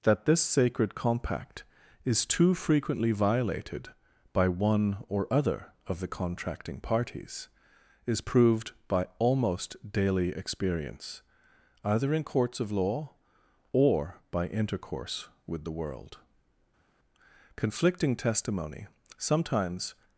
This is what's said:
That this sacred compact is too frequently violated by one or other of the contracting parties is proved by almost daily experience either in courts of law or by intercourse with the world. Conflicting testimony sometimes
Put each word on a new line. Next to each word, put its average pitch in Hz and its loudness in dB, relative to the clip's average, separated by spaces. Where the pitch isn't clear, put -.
That 107 4
this 160 4
sacred 123 2
compact - -4
is 120 0
too 180 4
frequently 139 2
violated 101 0
by 92 4
one 101 2
or 98 -2
other 113 0
of 90 -4
the 92 -4
contracting 87 -6
parties - -6
is 113 -2
proved 117 4
by 90 0
almost 117 -2
daily 95 2
experience - -6
either 120 2
in 156 0
courts 123 0
of 107 -2
law 107 -2
or 98 2
by 87 0
intercourse 98 -6
with 80 -6
the 82 -6
world. 73 -8
Conflicting 151 0
testimony 98 -4
sometimes 104 -2